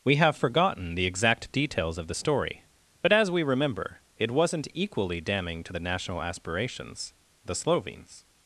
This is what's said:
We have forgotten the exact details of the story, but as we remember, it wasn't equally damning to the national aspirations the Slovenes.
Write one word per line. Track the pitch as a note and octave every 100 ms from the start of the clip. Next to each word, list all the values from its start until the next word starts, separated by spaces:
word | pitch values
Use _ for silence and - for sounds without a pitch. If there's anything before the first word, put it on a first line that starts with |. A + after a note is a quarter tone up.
We | B2+
have | C#3+ E3
forgotten | D3 C#3 C3 F#3 F#2+ F2
the | F2
exact | F2+ F#2 A2+ A#2 -
details | C3 C#3+ - E2 E2+
of | E2
the |
story, | - - C#3 D#2+ - _ _ _ _
but | F3
as | G#3+ G#3
we | F3
remember, | D3 B2+ D3 F#2 - - _ _
it | A2
wasn't | C3 E3 E3 C#3
equally | D3+ F#3+ - F#2+ E2+
damning | E2 G2+ F2 E2
to | E2
the | F2+
national | F2 F#2 - F2
aspirations | E2+ E2+ - E2+ B2 - A#1+ - - _ _ _ -
the |
Slovenes. | F2+ D3+ E3 F#2+ - - - _ _